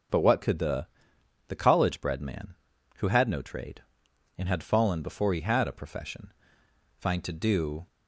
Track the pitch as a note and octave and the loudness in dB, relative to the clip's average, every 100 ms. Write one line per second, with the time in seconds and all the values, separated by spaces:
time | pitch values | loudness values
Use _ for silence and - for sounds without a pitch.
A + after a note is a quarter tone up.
0 | _ F2 F2+ A2+ - E2 D#2+ C2+ - _ | _ 4 4 4 0 0 0 -2 -6 _
1 | _ _ _ _ _ F#2+ - E3+ G#2 - | _ _ _ _ _ 0 4 4 2 0
2 | C#2+ C2+ C#2 - - - _ _ _ - | -4 -4 -6 -8 -12 -16 _ _ _ -4
3 | F#2+ A#2 B2 D#2 - C2+ - - _ _ | 2 4 4 0 -4 -10 -10 -14 _ _
4 | _ _ _ - F2+ F2+ - A2 A2 E2 | _ _ _ -6 -2 -2 2 2 2 0
5 | D#2 - G#2 F2 D2+ B2 F2+ - E2 - | -4 -2 0 0 0 0 0 -6 -10 -10
6 | D2+ - - _ _ _ _ _ _ _ | -10 -14 -16 _ _ _ _ _ _ _
7 | F#2+ F2 F2 D#2+ A2 F#2+ D2+ D#2 F2 _ | -4 -2 -4 -2 0 2 0 -4 -10 _